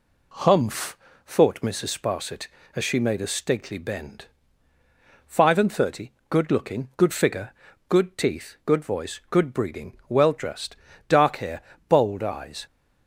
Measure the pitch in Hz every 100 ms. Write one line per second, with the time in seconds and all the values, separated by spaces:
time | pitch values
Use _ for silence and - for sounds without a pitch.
0 | _ _ _ - - 165 113 - - -
1 | _ _ _ - 131 - 113 - 107 -
2 | 113 90 - 80 - _ _ - - 131
3 | 117 104 98 - - 120 - 98 90 95
4 | 73 69 - _ _ _ _ _ _ _
5 | _ _ _ - 160 165 208 - 101 -
6 | 117 _ _ 160 156 131 - 101 127 -
7 | 180 - 151 95 110 _ - _ _ 175
8 | 185 - 127 82 - - - 156 - 92
9 | 82 - _ 180 151 127 95 - 71 -
10 | _ 123 156 - 85 - - - _ -
11 | _ 147 151 - 90 82 _ - _ 156
12 | 110 101 107 73 67 76 - _ _ _